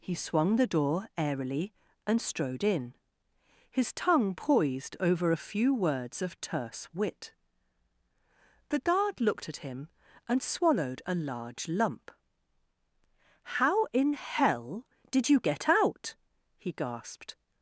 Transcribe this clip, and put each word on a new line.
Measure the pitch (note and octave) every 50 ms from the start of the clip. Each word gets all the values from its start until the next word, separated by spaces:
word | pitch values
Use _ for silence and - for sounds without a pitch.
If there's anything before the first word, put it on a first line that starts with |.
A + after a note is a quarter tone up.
He | - - F3
swung | - - - - D#3 D#3 F#3 A3
the | A3+ B3+
door | - - D#3+ C#3+ C#3 D#3 F#3 G#3+ - _
airily | - D#3 D3 C#3+ C3+ C3+ B2+ C3+ C#3+ F3+ G#3+ _ _ _ _ _ _ _
and | - A3+ A3+
strode | - - - - D3+ C3 B2+ B2 G3
in, | G#3 G3 D3 B2 A#2+ - _ _ _ _ _ _ _ _ _ _ _ _ _ _ _
his | - C4 B3 - -
tongue | - - F4+ F4 C#4+ A3 G3 F3+
poised | - - - D4 A3+ D#3+ C#3 B2+ C3+ - - - -
over | F#3+ E3+ F3+ D#3+ F3 E3+
a | E3 - -
few | - - G3+ A#3 C4+ C#4
words | A#3 F#3+ D#3+ C#3 C3 B2 A#2+ - -
of | F#3+ F3+ - _
terse | - - - C#3+ A#2+ A2 - - - - -
wit. | E3+ G#3 - - _ - - _ _ _ _ _ _ _ _ _ _ _ _ _ _ _ _ _ _ _ _ _ _ _ _ _ _ _ _
The | - D4
guard | _ F4 F4 F#4+ G#4 G#4 - -
looked | A#3+ G#3+ - - - -
at | D3 -
him | - C3+ B2+ C3 C#3+ - _ _ _ _ - - _
and | - A#3+ C4
swallowed | - - - - F4 E4 C#4+ G3 C#3+ B2+ C3 - -
a | - F3+
large | F3 D#3 C#3+ B2+ A#2+ A#2 A#2+ B2 - -
lump. | E3 E3 G3 A3+ F#3 A#2 - _ - - _ _ _ _ _ _ _ _ _ _ _ _ _ _ _ _ _ _ _ _ _ _ _ _ _ _ - - -
"How | B3 C#4 F4+ A4 A4 -
in | - B3+ C#4 D4
hell | D4 - - - - - C#4 G#3 C3+ A#2+ A#2 B2 D#3 A3+ - _ _ _ _ _
did | - C4 A#3 -
you | D4 C4+
get | - D#3 D3 - -
out?" | - E4+ A4 G4 - - - - - - _ _ _ _ _ _ _ _ _
he | - F3+
gasped. | D#3 - D3+ B2 A#2+ A#2 - - - _ - - - _ _ _ _ _